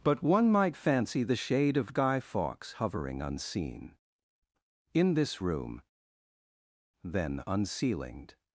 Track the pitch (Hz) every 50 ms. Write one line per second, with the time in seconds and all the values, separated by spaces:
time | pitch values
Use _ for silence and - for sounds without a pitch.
0 | - 151 143 - - 156 180 214 233 226 214 202 196 180 147 - - 165 139 127
1 | 113 - - 139 120 101 127 107 - - 127 135 147 143 143 147 117 107 127 143
2 | 135 131 135 131 - - - 104 85 71 - _ - - - - 117 101 - 82
3 | 71 67 65 69 71 71 69 67 - - - 104 80 65 58 - - - - _
4 | _ _ _ _ _ _ _ _ _ _ _ _ _ _ _ _ _ _ _ 160
5 | 180 190 165 156 147 - - - 95 90 82 71 62 58 57 60 _ _ _ _
6 | _ _ _ _ _ _ _ _ _ _ _ _ _ _ _ _ _ _ _ _
7 | - 90 82 95 85 73 69 69 - - 95 101 104 92 - - 147 131 104 76
8 | 65 64 60 71 71 - - _ _ _